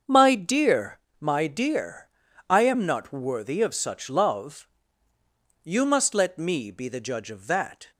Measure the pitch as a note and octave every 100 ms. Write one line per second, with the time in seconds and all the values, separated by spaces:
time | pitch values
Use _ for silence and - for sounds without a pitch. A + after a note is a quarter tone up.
0 | - C4+ C4+ B3 E3+ C#4 D4 B2+ G2 -
1 | _ _ D3+ D3 D#3+ C#3+ C#4 D4+ E2+ -
2 | - _ _ - - F#3+ B3 C4 F3+ A#2+
3 | - C#3 B2+ A#2+ G#2 E3+ G#3+ - C3 G2
4 | - C#3+ G3+ G#2 B2+ D3 _ _ _ _
5 | _ _ _ _ _ _ D#3 G3+ C#4 C#4+
6 | - G#3 F3+ F3+ E3+ E3 G#2 F#2+ B2+ B2
7 | A#2 A#2 G#2 G#2 G#2 F#3 E3 - -